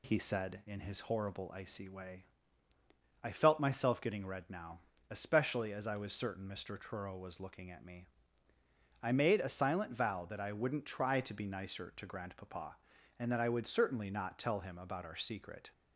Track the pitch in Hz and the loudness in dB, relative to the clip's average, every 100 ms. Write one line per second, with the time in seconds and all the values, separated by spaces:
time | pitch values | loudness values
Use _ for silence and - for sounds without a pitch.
0 | - 107 - 98 95 98 - 98 104 98 | 2 2 2 0 -2 -8 -8 -8 -6 -6
1 | - 113 104 92 90 95 95 - 95 95 | -2 0 0 -4 -8 -8 -8 -8 -8 -10
2 | 92 92 - _ _ _ _ _ _ _ | -10 -12 -16 _ _ _ _ _ _ _
3 | _ _ 117 95 156 156 139 131 131 117 | _ _ -6 6 6 8 2 4 4 4
4 | 113 104 95 95 90 92 82 85 - _ | -2 -2 -4 -6 -6 -8 -8 -10 -16 _
5 | _ 107 - 156 143 123 110 101 107 104 | _ -4 4 4 6 0 0 -2 -2 -2
6 | 104 - 120 92 98 98 - 101 - 107 | -2 -2 -2 -4 -8 -8 -6 -8 -6 -4
7 | 98 95 92 87 92 - 92 87 90 90 | -4 -4 -8 -8 -10 -10 -12 -12 -14 -16
8 | 90 _ _ _ _ _ _ _ _ _ | -16 _ _ _ _ _ _ _ _ _
9 | 120 131 151 208 - - 139 170 208 117 | 4 6 8 6 4 4 4 4 0 2
10 | 113 92 87 104 101 104 127 147 - - | 2 2 -4 -4 -2 0 0 0 -4 0
11 | 131 131 127 104 104 95 95 - 90 - | 4 4 2 -4 -4 -2 -4 -6 -8 -10
12 | 98 95 90 - - 90 78 - _ - | -8 -6 -8 -10 -8 -6 -6 -10 _ -20
13 | - - 120 120 120 120 117 - 233 123 | -20 -4 0 4 4 2 2 4 4 2
14 | 98 101 92 - 123 104 92 87 92 92 | 0 -2 -2 -2 0 0 -2 -8 -6 -6
15 | 85 - - 107 - - - _ _ | -6 -4 -4 -4 -8 -14 -16 _ _